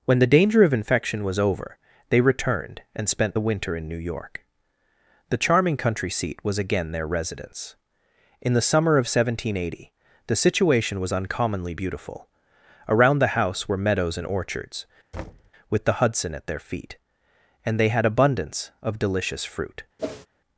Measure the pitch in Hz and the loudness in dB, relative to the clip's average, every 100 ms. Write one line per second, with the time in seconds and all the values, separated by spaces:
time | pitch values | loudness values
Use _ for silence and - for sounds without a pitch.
0 | - 127 127 147 208 220 180 127 - 120 | 2 4 6 6 6 6 6 4 0 0
1 | - 107 98 92 101 90 - - _ _ | 0 -4 -2 2 0 0 -8 -16 _ _
2 | _ 123 123 - - 98 57 - - - | _ 4 4 2 -2 -4 -6 -16 -14 -6
3 | 107 - 110 107 110 101 - 85 80 85 | -6 0 0 0 -2 -2 -4 -6 -6 -8
4 | 85 78 - - _ _ _ _ _ _ | -6 -8 -10 -18 _ _ _ _ _ _
5 | _ _ _ 123 - 170 185 143 120 107 | _ _ _ -2 2 2 2 0 -2 -2
6 | 90 - 82 - 104 101 98 101 80 82 | -6 -6 -6 -4 -4 -4 -2 -2 -2 -4
7 | 78 85 82 69 - - - _ _ _ | -2 -4 -4 -10 -14 -14 -16 _ _ _
8 | _ _ _ _ 123 120 - 156 165 147 | _ _ _ _ 0 2 2 2 4 4
9 | 120 123 117 117 113 98 87 - - _ | 4 0 0 -2 -4 -2 -4 -8 -16 _
10 | _ _ - 113 180 - 185 123 - 101 | _ _ -4 2 2 4 4 4 2 -4
11 | 92 95 95 - 117 98 87 82 92 76 | -2 -4 -4 -2 -2 -2 -6 -4 -6 -6
12 | - - - _ _ _ _ _ - 110 | -10 -16 -18 _ _ _ _ _ 0 4
13 | 123 143 120 117 92 95 - 95 104 95 | 6 4 2 2 -2 -2 -4 -2 0 0
14 | 87 82 85 95 85 - - - - _ | 0 -4 -4 -6 -4 -10 -10 -16 -18 _
15 | _ - - - _ _ _ 110 - 117 | _ -14 -14 -18 _ _ _ -2 0 0
16 | 120 - 87 71 - 76 - 71 - - | 0 0 -6 -8 -8 -8 -8 -12 -12 -20
17 | _ _ _ _ _ _ 117 113 110 120 | _ _ _ _ _ _ -4 2 2 4
18 | 110 110 143 117 78 - - _ - 107 | 2 4 4 2 -4 -10 -14 _ -8 -2
19 | 104 92 - - - - - - - _ | -2 -2 -4 -8 -10 -8 -8 -10 -20 _
20 | - - - _ _ | -10 -10 -20 _ _